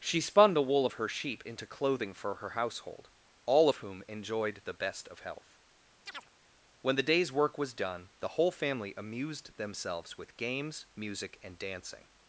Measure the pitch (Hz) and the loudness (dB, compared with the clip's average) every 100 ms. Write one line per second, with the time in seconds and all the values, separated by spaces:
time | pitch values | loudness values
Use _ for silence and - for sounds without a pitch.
0 | - 170 - 202 208 160 131 139 127 - | 0 -2 6 10 10 8 6 4 4 0
1 | 107 - 143 110 - 113 110 - 135 131 | -2 -2 -6 -8 -10 -12 -12 -2 0 0
2 | 101 92 104 98 101 113 117 - - - | -2 -4 -6 -4 -6 -2 -4 -4 -12 -14
3 | - _ _ _ - 139 156 - 104 95 | -18 _ _ _ 4 6 6 4 -6 -12
4 | 101 107 101 110 107 101 101 92 98 - | -10 -10 -4 -2 -2 -4 -10 -4 -4 -4
5 | - 87 90 76 - _ _ _ _ _ | -14 -12 -12 -12 -16 _ _ _ _ _
6 | 403 285 - _ _ _ _ _ 127 135 | -16 -16 -18 _ _ _ _ _ 0 0
7 | 135 165 170 135 147 - 139 117 95 90 | 2 2 2 2 0 0 -4 -2 -4 -4
8 | 90 _ - - 175 - 143 131 101 98 | -12 _ -4 2 0 2 -2 -2 -6 -8
9 | 104 117 151 147 - - 104 98 98 85 | -8 -6 -6 -8 -14 -8 -8 -6 -6 -6
10 | - - 85 - 117 131 151 151 - - | -8 -14 -14 -6 -4 -4 -6 -10 -14 -10
11 | 107 101 98 - 95 90 98 92 - 50 | -8 -6 -8 -10 -16 -10 -8 -8 -10 -16
12 | - _ | -20 _